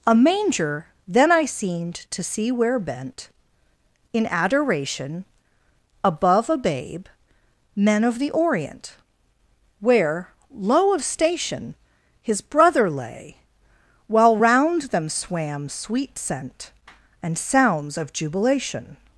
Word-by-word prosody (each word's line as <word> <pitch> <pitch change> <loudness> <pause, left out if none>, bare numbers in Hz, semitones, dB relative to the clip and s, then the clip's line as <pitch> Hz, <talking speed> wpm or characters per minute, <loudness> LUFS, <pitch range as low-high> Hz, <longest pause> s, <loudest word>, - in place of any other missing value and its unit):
A 230 - +6
manger 245 - +2 0.2
then 260 - +5
I 330 -2 +5
seemed 175 -8 -5 0.2
to 185 - -6
see 215 +7 -3
where 245 +1 0
bent, 130 - -10 0.8
In 225 -1 +1
adoration, 175 - -2 0.8
Above 190 - +3
a 320 - +2
babe, 175 - -5 0.7
Men 210 +1 +3
of 240 0 0
the 285 +3 -3
Orient, 330 +1 -2 0.8
Where, 185 -7 +2 0.2
low 275 - +2
of 300 - -4
station, 330 +4 -2 0.5
His 215 -4 -2
brother 310 - +4
lay, 135 -7 -11 0.7
while 225 +1 +6
round 260 +9 +4
them 175 -12 -3
swam 150 -4 -5
sweet 255 - -6
scent 130 -2 -8 0.5
And 165 -1 -5
sounds 160 - +2
of 160 -4 -7
jubilation. 215 - -3
220 Hz, 110 wpm, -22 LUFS, 165-265 Hz, 0.8 s, A